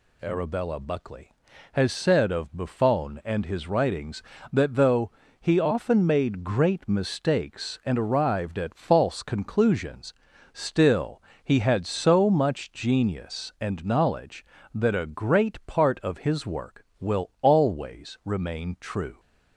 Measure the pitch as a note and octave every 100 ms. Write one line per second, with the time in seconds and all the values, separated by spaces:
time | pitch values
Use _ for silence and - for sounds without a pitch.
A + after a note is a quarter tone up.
0 | _ _ E2+ F2+ F2 F#2 F2 D2+ C#2 F2+
1 | - B1+ - _ _ - - - C3 -
2 | - F3 G#2 F2 D#2+ E2 E2+ - C3 G#2
3 | D2 D2 A2 A2 F2 F#2+ D#2+ G#2 C3+ E2+
4 | D2 - - - - C3 C#3+ C3 C3+ A#2+
5 | A#2 _ _ _ - F3 D#3 A3+ - A3+
6 | F3 D3 C3 F#2+ F2+ G#2+ E3 G3 - G2+
7 | F#2 - - C3+ C#2+ - - - - B2
8 | A2 C3 D3+ G2 F2 F2 E2 - - E3+
9 | G2+ - - G#2 F#2+ - A3+ C3 D#2 B1+
10 | - _ _ _ - - - - D#3 G#2
11 | A#1+ - _ _ - C3+ A2 A2 F2 -
12 | E3 F3 G#3 F3+ C#3 - - - A#2 C3
13 | A2+ D2 - - - _ G#2+ F2+ F2+ B2
14 | D#3 C#2+ C2+ - _ - - G#2+ A2+ G2+
15 | D#2+ D2+ G#2+ F#3 A3 - - - D3 B2
16 | F#2+ F2 D3 D#3 G#2 D2+ A#1 - _ _
17 | F#2+ G2+ F2+ _ C3 D#3 C#3 D#2 C2 A1+
18 | - - G2 G2+ E2+ D#2+ E2+ E2+ - G#2
19 | D2 - _ _ _